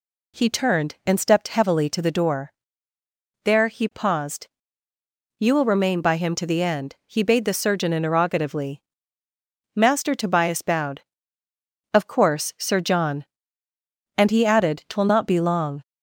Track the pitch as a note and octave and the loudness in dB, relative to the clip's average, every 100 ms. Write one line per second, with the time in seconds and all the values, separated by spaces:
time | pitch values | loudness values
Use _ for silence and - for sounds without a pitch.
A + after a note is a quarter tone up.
0 | _ _ _ - A#3 - C4 F3 D3+ - | _ _ _ -2 -2 0 0 0 -2 -6
1 | - F#3+ - G#3+ - A3+ G3+ D#3+ D3+ - | -2 0 4 2 2 -2 0 2 0 -2
2 | E3 D#3+ E3+ C#3 C#3+ _ _ _ _ _ | -2 0 0 -2 -6 _ _ _ _ _
3 | _ _ _ _ - A3 A3 - A3 - | _ _ _ _ 0 2 0 -2 -6 -2
4 | G#3 E3 C#3+ - - _ _ _ _ _ | -2 -2 -4 -12 -16 _ _ _ _ _
5 | _ _ _ _ G#3+ D4 A#3+ G3 F#3+ F3+ | _ _ _ _ 2 2 2 2 2 0
6 | E3 E3 E3+ E3 E3+ E3 F3 D3+ C#3 - | 0 0 -2 -4 -2 -2 -2 -4 -8 -14
7 | _ A3+ G#3 A#3+ G#3 F#3 G#3+ G3+ F3 D#3+ | _ -2 2 2 0 -2 -2 -2 -2 -2
8 | D#3+ E3 F3 E3+ D3+ D#3 C#3 C#3+ _ _ | 0 0 0 -2 -4 -6 -8 -10 _ _
9 | _ _ _ _ _ _ _ - A3+ C#4 | _ _ _ _ _ _ _ 2 2 2
10 | - C4+ G3+ F3 E3+ E3 - E3 C#3+ C#3 | -2 -4 0 0 0 -2 -2 -2 -4 -8
11 | _ _ _ _ _ _ _ _ _ G#3 | _ _ _ _ _ _ _ _ _ 0
12 | - - F#3 D3+ - _ - G3 E3+ F3+ | 0 2 2 2 -6 _ -2 -2 0 0
13 | D#3 C#3+ - _ _ _ _ _ _ _ | 0 -4 -10 _ _ _ _ _ _ _
14 | _ - G3+ A3+ A3 A3 F3 D#3 _ - | _ 0 2 2 4 2 2 -4 _ -2
15 | G3+ G#3+ G#3+ F3+ F3 F3 D3+ C#3+ - _ | 2 2 2 0 2 0 -2 -8 -14 _